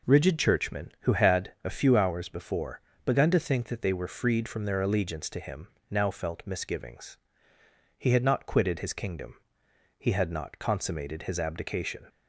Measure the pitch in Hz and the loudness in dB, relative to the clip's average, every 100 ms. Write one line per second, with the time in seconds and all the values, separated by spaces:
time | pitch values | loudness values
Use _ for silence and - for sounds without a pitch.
0 | - 143 170 160 - 85 - 73 71 _ | 6 6 6 2 2 2 0 -8 -12 _
1 | - 95 101 92 95 _ 92 - 139 117 | 0 4 4 4 0 _ -8 2 4 6
2 | 92 87 87 87 - 90 73 - _ _ | 4 -2 -6 -10 -4 -4 -4 -10 _ _
3 | - 127 160 170 - 131 117 120 95 90 | 0 4 4 4 2 -2 -2 -2 -2 0
4 | 90 - 123 113 113 110 104 98 98 107 | -4 -2 0 0 -2 -4 -2 0 2 0
5 | 92 80 - 90 76 69 85 _ _ 101 | 0 -6 -8 -8 -10 -12 -14 _ _ 0
6 | 101 - 87 85 - 92 - 85 60 58 | 0 -2 -6 -6 -8 -8 -4 -6 -6 -14
7 | - - _ _ _ _ _ _ _ _ | -18 -20 _ _ _ _ _ _ _ _
8 | 131 123 131 135 - 127 92 87 92 - | 2 2 2 0 0 0 2 -2 -6 -8
9 | 98 82 58 - _ _ _ _ _ _ | -8 -8 -12 -16 _ _ _ _ _ _
10 | 123 95 85 80 73 - - 101 - 82 | -2 0 0 -2 -6 -6 -2 -2 -2 -6
11 | 71 78 - 87 80 82 - 90 85 - | -6 -6 -4 -4 -4 -4 -6 -4 -6 -8
12 | - _ | -16 _